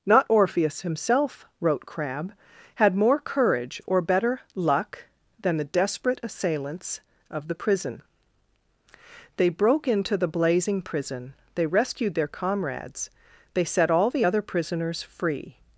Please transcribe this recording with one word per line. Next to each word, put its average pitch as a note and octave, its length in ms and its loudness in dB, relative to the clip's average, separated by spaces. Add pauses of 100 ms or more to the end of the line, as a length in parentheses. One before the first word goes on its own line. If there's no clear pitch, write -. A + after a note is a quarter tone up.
"Not A3 240 6
Orpheus F3+ 520 2
himself," A#3 640 -2 (120)
wrote D#3 260 0
Crabbe, D3+ 480 -8 (420)
"had G3+ 200 4
more A3+ 240 4
courage C#3+ 680 -2
or F#3 160 2
better G#3 400 0 (140)
luck" D#3+ 500 0 (340)
than E3+ 180 0
the D3+ 60 -2
desperate G3 600 -2
assailants D#3 760 -4 (280)
of D3+ 180 -6
the E3 80 -4
prison. F#3+ 460 -2 (1400)
They F3+ 120 4
broke A3 380 2
into G#3 300 0
the F3 100 0
blazing F3 540 0
prison, C3+ 540 -8 (200)
they E3+ 100 0
rescued G3 500 -2
their D#3 120 0
comrades, F3+ 840 -6 (440)
they F3+ 100 2
set E3 280 2
all F3 180 4
the C4 160 0
other G3+ 200 2
prisoners E3 600 -4
free. - 560 -6 (180)